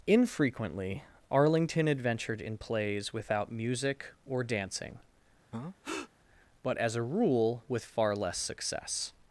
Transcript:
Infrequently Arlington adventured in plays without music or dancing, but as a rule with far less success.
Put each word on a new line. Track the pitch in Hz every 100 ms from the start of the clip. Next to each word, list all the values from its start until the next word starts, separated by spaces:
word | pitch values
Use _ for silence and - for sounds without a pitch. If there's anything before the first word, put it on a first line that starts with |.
| -
Infrequently | 220 247 - 139 - 107 85 95 131 - - _
Arlington | 135 147 160 165 165 156
adventured | 139 123 117 - 110
in | - 110
plays | - 113 104 101 101
without | 113 101 107 104
music | 113 113 123 139 139 - -
or | - 127
dancing, | 120 110 98 - - - - _ _ _ _ - 151 - - - - _ _ _ _ _
but | 127 -
as | 117 117
a |
rule | 117 185 226 123 113 120 -
with | 120 -
far | - 107 104
less | 92 -
success. | - - - - - - - - _